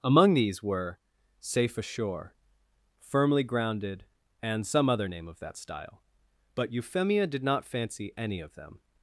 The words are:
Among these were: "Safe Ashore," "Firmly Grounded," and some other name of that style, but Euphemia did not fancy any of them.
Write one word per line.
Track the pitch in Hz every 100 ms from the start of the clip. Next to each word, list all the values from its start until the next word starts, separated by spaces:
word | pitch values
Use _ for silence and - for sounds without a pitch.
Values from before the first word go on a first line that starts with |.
Among | 131 147 196
these | 156 107 92
were: | 101 92 90 92 _ _ _ _
"Safe | - 123 120 117
Ashore," | - - 107 85 - _ _ _ _ _ _ _
"Firmly | - 139 143 143
Grounded," | 123 120 113 107 98 98 - _ _ _
and | 113 110
some | 104 151 139
other | 117 98
name | 85 85
of | 80
that | - -
style, | - 76 - - _ _ _ _ _
but | - 117
Euphemia | 120 - 180 190 208 190
did | 139
not | 135 139
fancy | - 123 113 - 101 -
any | 113 95
of | 78
them. | - 76 - _ _